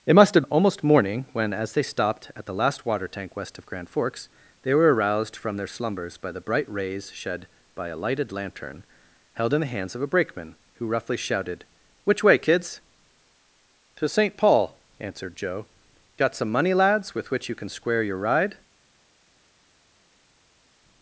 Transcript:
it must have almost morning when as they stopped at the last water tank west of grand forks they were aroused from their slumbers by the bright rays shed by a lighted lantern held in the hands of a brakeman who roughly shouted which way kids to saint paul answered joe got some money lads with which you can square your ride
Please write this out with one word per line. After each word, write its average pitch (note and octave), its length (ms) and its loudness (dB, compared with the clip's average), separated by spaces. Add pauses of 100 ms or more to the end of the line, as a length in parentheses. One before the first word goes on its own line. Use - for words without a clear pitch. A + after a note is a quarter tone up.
it D3+ 120 6
must G3 180 10
have D#3 100 8
almost F3 420 2
morning B2+ 480 4
when G#2+ 220 -2
as A2 180 -4
they D3+ 120 0
stopped - 520 -2
at G#2+ 100 -14
the F#2+ 80 -8
last A#2+ 320 -2
water G2+ 220 -2
tank G2 300 -10
west F#2+ 200 -10
of - 80 -18
grand F2+ 240 -10
forks - 380 -6 (360)
they C3 100 0
were D#3 200 6
aroused G#2+ 440 0
from G#2+ 180 -6
their G2 120 -6
slumbers F#2 500 -8
by F#2 160 -8
the F2+ 80 -10
bright C3 280 -2
rays G2 420 -6
shed F2+ 360 -10 (280)
by F2+ 120 -8
a E2 80 -8
lighted A2+ 380 -4
lantern F#2 500 -10 (500)
held A#2 200 0
in D#3 80 0
the B2+ 120 -4
hands F#2+ 220 -6
of B2 60 -6
a C#3+ 60 -4
brakeman F2+ 500 -2 (160)
who A#2 140 -8
roughly A2+ 280 -2
shouted F#2 480 -6 (400)
which G3+ 220 0
way E3 120 8
kids - 440 0 (1120)
to D3+ 140 -2
saint G#3+ 260 2
paul C3 460 4 (180)
answered F#2 380 -10
joe G2 280 -6 (520)
got C3+ 180 0
some A2 160 -4
money E3 220 2
lads G3 420 2
with A2 160 -6
which B2+ 160 -4
you A2+ 80 -6
can G2+ 140 -12
square A#2 340 -2
your G2 140 -2
ride C#3+ 400 0 (2500)